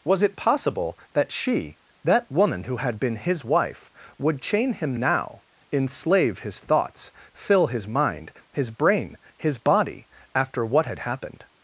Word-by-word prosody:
Was 190 +5 +3
it 200 -1 +3
possible 390 - 0 0.2
that - - +1
she 160 - 0 0.3
that - - +3
woman 90 - +2
who 125 +3 -4
had 120 -5 -3
been 120 -2 -1
his 175 +4 -2
wife - - 0 0.3
would 145 -1 0
chain 235 - +1
him 135 - -3
now, 125 +3 0 0.3
enslave 140 +7 +2
his - - -7
thoughts, - - 0 0.2
fill 195 -4 +4
his 120 -6 -5
mind, 110 - -1 0.2
his 135 -5 -2
brain, 110 - +1 0.2
his 150 -5 -1
body, - - +2 0.3
after 130 -2 0
what 145 +8 +3
had - - -7
happened? 125 +2 -7
135 Hz, 155 wpm, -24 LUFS, 120-185 Hz, 0.3 s, fill